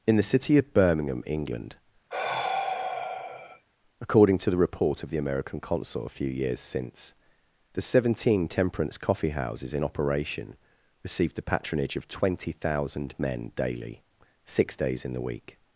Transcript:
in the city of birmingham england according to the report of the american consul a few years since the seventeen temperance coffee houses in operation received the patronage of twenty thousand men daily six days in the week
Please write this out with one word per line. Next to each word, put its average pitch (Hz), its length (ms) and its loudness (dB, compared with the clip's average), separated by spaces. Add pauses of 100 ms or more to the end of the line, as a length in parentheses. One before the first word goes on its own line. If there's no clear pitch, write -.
in 113 80 6
the 104 80 4
city 139 340 4
of 139 160 4
birmingham 78 540 4
england 67 500 -6 (2250)
according 98 380 8
to - 100 0
the 90 80 2
report 80 460 0
of 69 60 -10
the 80 60 -4
american 69 460 -4
consul 62 440 -4
a - 100 -14
few 69 120 -4
years 64 320 -2
since - 540 -6 (600)
the 95 80 -2
seventeen 113 680 4
temperance 87 480 0
coffee - 320 0
houses 64 440 -6
in 73 80 0
operation 71 760 -2 (440)
received - 360 0
the - 40 -6
patronage - 540 -2
of - 140 -6
twenty 90 420 -2
thousand 73 680 -4
men 60 380 -4
daily 58 480 -6 (400)
six - 320 0
days 65 300 -2
in 64 80 -4
the 62 80 -4
week 60 400 -8 (140)